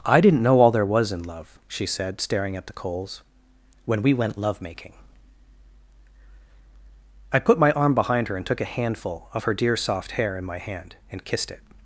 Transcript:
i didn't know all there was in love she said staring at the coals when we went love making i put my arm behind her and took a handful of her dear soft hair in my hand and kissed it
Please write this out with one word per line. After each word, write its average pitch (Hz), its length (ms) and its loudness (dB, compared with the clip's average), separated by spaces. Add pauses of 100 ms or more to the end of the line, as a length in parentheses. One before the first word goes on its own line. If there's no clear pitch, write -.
i 143 160 6
didn't 170 200 6
know 127 180 6
all 117 120 8
there 110 140 0
was 104 260 0
in 87 120 -8
love 82 440 -14
she - 180 -6
said 95 360 -6
staring 98 340 -4
at 92 120 -12
the - 60 -16
coals 90 480 -8 (640)
when 110 160 0
we 135 120 4
went 117 240 -2
love 101 240 -2
making 85 320 -14 (2500)
i 135 80 2
put - 200 4
my 151 120 6
arm 147 220 2
behind 120 340 2
her 101 80 -6
and 92 100 -8
took 120 160 -4
a 107 40 -2
handful 107 680 -6
of 113 120 -6
her 113 80 0
dear 117 240 0
soft 95 340 -4
hair 104 260 -2
in 92 60 -8
my 87 140 -8
hand 90 380 -12 (160)
and 95 120 -12
kissed - 280 -6
it - 100 -16 (240)